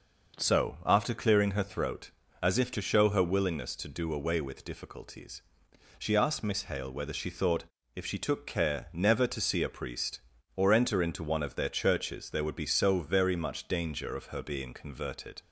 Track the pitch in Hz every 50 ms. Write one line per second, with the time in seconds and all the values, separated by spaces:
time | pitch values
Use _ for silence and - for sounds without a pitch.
0 | _ _ _ _ _ _ - - - - 104 78 64 50 - - 87 - 98 104
1 | - - 117 - - 117 107 104 101 101 95 101 95 - - 85 76 65 64 -
2 | - - _ _ _ _ _ _ - 92 92 117 123 - - 110 - - - 107
3 | 107 101 101 101 92 85 92 98 98 92 85 73 62 - - - - 76 65 -
4 | 82 80 78 71 71 80 85 82 73 67 65 - - - 80 - - - - -
5 | - - - - - - - - _ _ _ _ _ _ - _ - - - -
6 | - - 104 104 117 151 151 - - 104 98 - - - 78 67 65 65 65 71
7 | 73 71 71 - - 90 - - 98 90 85 82 - - _ _ _ _ _ 92
8 | 90 - - 95 - - 143 143 - - - 104 85 76 73 67 58 - 82 82
9 | 95 104 113 113 127 120 - 110 - - - 87 78 69 - - 71 64 60 -
10 | - - - - - - _ - _ _ _ - 95 98 107 117 123 - 110 92
11 | 85 85 80 - 85 76 80 78 76 69 - - 71 69 - - - 95 92 87
12 | - - - 53 - - - 78 76 78 - - 78 73 - - 101 98 95 92
13 | 78 73 92 95 92 92 92 85 82 71 - - - _ 95 87 85 80 76 71
14 | 69 60 64 67 - - - 69 65 - 71 67 65 64 62 - - 71 67 64
15 | 73 69 64 - - 53 50 - _ _